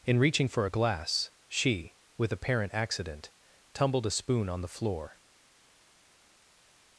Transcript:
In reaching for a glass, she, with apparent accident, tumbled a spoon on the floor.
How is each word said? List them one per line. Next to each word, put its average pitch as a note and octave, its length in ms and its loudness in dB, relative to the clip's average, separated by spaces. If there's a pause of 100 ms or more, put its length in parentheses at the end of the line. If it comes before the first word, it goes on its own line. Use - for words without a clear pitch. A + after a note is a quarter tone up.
In B2 140 4
reaching C3 300 4
for A2+ 180 0
a F#2+ 60 0
glass, G#2+ 600 0 (200)
she, F#2+ 460 0 (220)
with A2+ 140 0
apparent G#2+ 400 -2
accident, F2 600 -4 (420)
tumbled C3 320 2
a G#2 60 0
spoon A#2 360 0
on F2+ 140 -4
the F2+ 80 -6
floor. F2 480 -4 (1800)